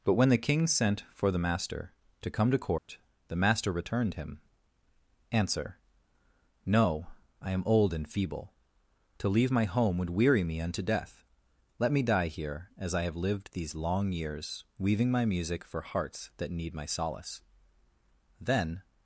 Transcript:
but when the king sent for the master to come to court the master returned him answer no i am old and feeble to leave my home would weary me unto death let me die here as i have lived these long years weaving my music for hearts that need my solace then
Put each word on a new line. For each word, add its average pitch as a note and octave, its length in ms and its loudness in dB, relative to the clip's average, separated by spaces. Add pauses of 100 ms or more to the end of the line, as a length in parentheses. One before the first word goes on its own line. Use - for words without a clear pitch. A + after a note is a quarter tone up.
but G2+ 100 2
when B2 160 6
the B2 80 6
king D3+ 300 0
sent G#2 360 0 (100)
for - 180 2
the F2+ 80 0
master E2+ 540 -2 (280)
to - 100 -4
come A2+ 200 2
to C3+ 60 2
court - 400 -4 (300)
the - 80 -6
master G2+ 360 2
returned G2 440 -2
him D#2 260 -10 (880)
answer F#2+ 460 0 (880)
no F#2+ 420 4 (320)
i G2 120 -6
am F#2 160 0
old G#2+ 260 6
and D#2 140 -4
feeble D#2 440 -4 (680)
to G#2 100 0
leave A#2+ 220 4
my A#2 140 4
home F#2+ 340 0
would F2+ 100 -2
weary A2 340 4
me D#2+ 160 -2
unto E2+ 220 -4
death - 420 -4 (540)
let A#2+ 140 0
me C#3+ 100 2
die G2+ 280 2
here D#2 500 -8
as F2+ 160 -2
i F2 80 0
have E2+ 120 -4
lived F#2+ 380 -2
these D#2+ 220 -6
long F2+ 360 0
years D#2 540 -6 (140)
weaving G#2 320 2
my B2 120 2
music F2 400 0
for - 180 -6
hearts - 560 -6
that D#2+ 120 -4
need E2 240 -6
my D2+ 140 -6
solace - 560 -6 (960)
then F2+ 420 -2 (240)